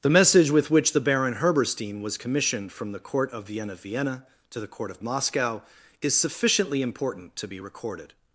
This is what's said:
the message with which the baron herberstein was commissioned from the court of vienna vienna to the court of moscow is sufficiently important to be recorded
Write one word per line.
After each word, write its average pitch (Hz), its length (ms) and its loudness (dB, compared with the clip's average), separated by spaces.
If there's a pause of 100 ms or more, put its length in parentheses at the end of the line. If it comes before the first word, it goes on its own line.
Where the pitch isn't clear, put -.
the 147 80 2
message 175 400 8
with 147 220 4
which 156 220 4
the 147 80 4
baron 131 340 0
herberstein 113 640 0
was 104 160 -6
commissioned 120 560 -4
from 104 220 -10
the 101 80 -10
court 135 320 -4
of 104 160 -10
vienna 104 260 -6
vienna 127 480 -6 (260)
to 117 120 -8
the 104 60 -8
court 101 240 -10
of 90 120 -14
moscow 120 580 -2 (400)
is 143 140 0
sufficiently 165 680 0
important 120 540 -6
to 101 140 -10
be 95 120 -12
recorded 95 540 -10 (220)